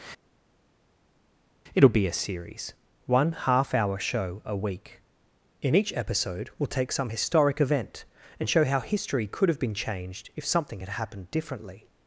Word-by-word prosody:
"It'll 135 - +10
be 105 -3 +2
a 85 - -5
series, 90 0 -5 0.3
one 135 +6 +3
half 130 -3 +2
hour 100 -3 +1
show 95 +1 -3
a 105 - -3
week; 100 -2 -6 0.6
in - - +2
each - - +4
episode, - - -2
we'll - - -1
take 130 -1 -2
some 135 -4 -1
historic 145 +5 +2
event 140 -6 0 0.3
and - - -3
show 155 +6 +5
how 135 0 +1
history 195 - -2
could 190 - +1
have 160 - +1
been 120 -5 -2
changed 95 -3 -6
if 150 - -8
something 140 - 0
had 95 +1 -10
happened 100 -3 -7
differently. 110 - -6
115 Hz, 155 wpm, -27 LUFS, 100-140 Hz, 0.6 s, It'll